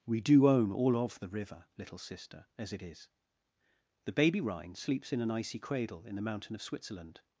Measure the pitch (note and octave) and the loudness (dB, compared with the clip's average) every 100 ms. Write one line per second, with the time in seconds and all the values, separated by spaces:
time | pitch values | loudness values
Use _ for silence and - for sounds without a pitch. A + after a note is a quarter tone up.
0 | - A2+ A2 D3 C3+ C3+ G#2 G2 B2+ A#2 | -2 -2 8 10 10 6 4 2 2 2
1 | A#2+ - G2 G#2 G2+ - - - F#2+ F#2+ | 0 -6 -8 -8 -8 -14 -18 -14 -14 -12
2 | - F#2 - D#2+ - - G#2 F#2+ F2+ D2+ | -12 -14 -14 -20 -20 -12 -10 -8 -10 -14
3 | - _ _ _ _ _ _ _ _ _ | -20 _ _ _ _ _ _ _ _ _
4 | - G#2+ D#3 G3+ B2 F2 F2 F2 - C#3 | -4 4 4 4 -2 -4 -10 -8 -2 -2
5 | - B2 A#2 A2+ G#2+ A#2 - C3+ A2+ E2+ | -2 -2 0 -2 -6 -10 -6 -4 -4 -8
6 | A2 G2+ G#2+ G#2 - G#2+ - C#3+ - F#2+ | -10 -6 -4 -6 -8 -12 -8 -10 -10 -12
7 | E2 E2 _ _ | -14 -18 _ _